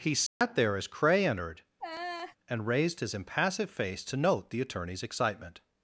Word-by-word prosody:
He 155 Hz, -3 st, +1 dB
sat 240 Hz, +8 st, +2 dB
there 100 Hz, -3 st, +4 dB
as 95 Hz, 0 st, -4 dB
Cray 180 Hz, -, +5 dB
entered, -, -, -3 dB, 0.9 s
and 115 Hz, -3 st, -3 dB
raised 150 Hz, +9 st, +2 dB
his 120 Hz, -4 st, -3 dB
impassive 190 Hz, -, 0 dB
face 95 Hz, -1 st, -4 dB
to 130 Hz, -, -4 dB
note 180 Hz, +8 st, +2 dB
the 115 Hz, -, -3 dB
attorney's 90 Hz, -8 st, -5 dB
excitement. -, -, -3 dB
130 Hz, 165 wpm, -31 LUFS, -, 0.9 s, Cray